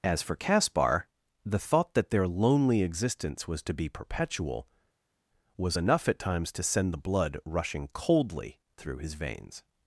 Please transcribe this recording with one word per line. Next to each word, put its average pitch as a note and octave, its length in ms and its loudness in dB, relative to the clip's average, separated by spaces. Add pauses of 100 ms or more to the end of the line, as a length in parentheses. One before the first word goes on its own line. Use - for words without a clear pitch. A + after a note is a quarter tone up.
As F2 200 0
for - 120 -4
Caspar, E2 720 2 (380)
the G2+ 140 0
thought - 340 0
that A2 160 2
their F#2+ 180 4
lonely A#2 540 4
existence F2 680 -4
was E2 160 -4
to F2+ 100 -4
be D#2 140 -2
perpetual, - 800 -6 (880)
was F2+ 220 -2
enough F#2 340 2
at - 120 0
times F2 320 -2
to - 100 -6
send F#2+ 300 0
the D2+ 120 -8
blood F2+ 400 0
rushing D#2+ 440 -4
coldly G2 720 0 (160)
through C2+ 220 -8
his D#2 160 -8
veins. A#1 500 -10 (240)